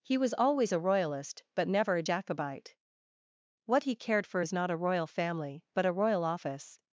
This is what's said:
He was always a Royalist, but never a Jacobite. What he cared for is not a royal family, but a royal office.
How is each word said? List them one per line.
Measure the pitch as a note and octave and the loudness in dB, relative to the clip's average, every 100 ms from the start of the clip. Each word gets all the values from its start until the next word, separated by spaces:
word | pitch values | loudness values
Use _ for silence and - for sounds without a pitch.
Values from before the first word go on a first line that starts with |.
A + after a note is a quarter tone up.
He | - C4 | -2 0
was | B3+ | 0
always | A3+ B3+ C#4+ A3+ | 2 2 4 2
a | F3 | 0
Royalist, | F3+ G3 D#3+ C#3+ C#3 - _ | 2 2 2 -2 -8 -16 _
but | - F3 | -2 2
never | G3 G#3 | 2 2
a | F3 | 0
Jacobite. | E3 F3 - D#3+ C#3+ C3+ - _ _ _ _ _ _ _ _ _ | 0 -2 -2 -4 -4 -8 -16 _ _ _ _ _ _ _ _ _
What | - C4 | 0 0
he | C#4 | 2
cared | A3+ - G#3+ | -4 0 0
for | G#3 F#3 | 0 -2
is | E3 | 0
not | F#3 F3+ | 0 0
a | E3 | 0
royal | F3+ F3+ D#3+ | 0 0 0
family, | - E3+ E3+ C#3+ C#3+ _ | -2 -2 -2 -6 -10 _
but | - F#3 | 0 0
a | |
royal | F3 A3 G3 | 2 2 2
office. | E3 E3+ D3 C#3 - - _ | 0 -2 -6 -8 -12 -20 _